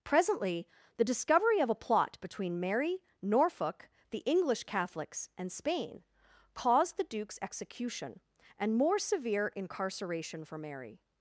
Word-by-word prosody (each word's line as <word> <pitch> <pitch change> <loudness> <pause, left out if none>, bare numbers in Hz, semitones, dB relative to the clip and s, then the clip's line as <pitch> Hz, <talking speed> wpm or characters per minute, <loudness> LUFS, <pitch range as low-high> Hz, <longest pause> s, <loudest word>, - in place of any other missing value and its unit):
Presently 285 - +2 0.3
the 230 - +6
discovery 320 - +5
of 280 -6 +3
a 225 - +3
plot 220 -2 +2
between 180 -1 -5
Mary, 255 - 0 0.2
Norfolk, 255 - +2 0.2
the - - -6
English 320 -10 +3
Catholics, 175 -6 -4
and 185 0 -6
Spain, 305 - -3 0.5
caused 305 +9 +4
the 390 - +1
Duke's 210 - -7
execution, 240 +4 -7 0.4
and 215 +2 +1
more 320 - +5
severe 240 - 0
incarceration 185 -4 -5
for 155 0 -11
Mary. 140 -7 -11
220 Hz, 130 wpm, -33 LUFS, 185-310 Hz, 0.5 s, the